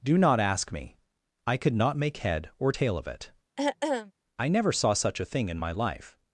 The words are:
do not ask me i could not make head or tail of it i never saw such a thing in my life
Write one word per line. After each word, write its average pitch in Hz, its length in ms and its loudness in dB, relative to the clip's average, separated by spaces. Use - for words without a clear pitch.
do 143 140 4
not 151 220 6
ask 98 320 0
me 73 260 -10
i 123 120 0
could 131 180 0
not 127 220 2
make 147 200 -2
head 82 400 -2
or 135 160 0
tail 117 260 0
of 78 100 -8
it - 240 -12
i 123 100 0
never 196 240 2
saw 110 200 2
such - 280 -2
a 90 40 -2
thing 113 240 -4
in 85 100 -4
my 82 120 -4
life 92 460 -6